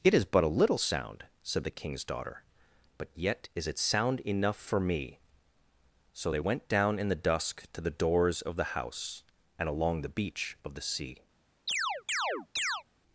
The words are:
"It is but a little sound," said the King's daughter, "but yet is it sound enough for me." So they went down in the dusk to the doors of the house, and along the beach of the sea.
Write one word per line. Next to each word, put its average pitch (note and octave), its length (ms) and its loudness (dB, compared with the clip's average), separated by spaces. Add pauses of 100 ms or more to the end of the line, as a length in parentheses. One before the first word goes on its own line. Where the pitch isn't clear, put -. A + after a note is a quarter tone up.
"It F3 120 8
is A#2 100 6
but F2+ 180 6
a D#2 140 2
little F3+ 220 4
sound," A1 460 -4 (180)
said - 200 -2
the D#2+ 140 -4
King's C#2+ 260 -6
daughter, - 400 -8 (540)
"but - 160 -10
yet F#2 400 -2
is D#2+ 140 -4
it - 100 -4
sound B2 440 2
enough G2+ 360 0
for - 220 0
me." E2+ 420 0 (920)
So - 220 -4
they D2+ 100 0
went F#2+ 300 0
down G#2 300 2
in G2+ 100 0
the F#2+ 80 2
dusk - 560 0
to - 80 -10
the E2 160 -2
doors F2 460 2
of E2+ 160 -4
the - 180 -2
house, - 480 -8 (340)
and E2 120 0
along D#2+ 320 2
the C#2 160 -4
beach - 480 -4
of C#2+ 80 -8
the C#2 80 -10
sea. - 400 -8 (1900)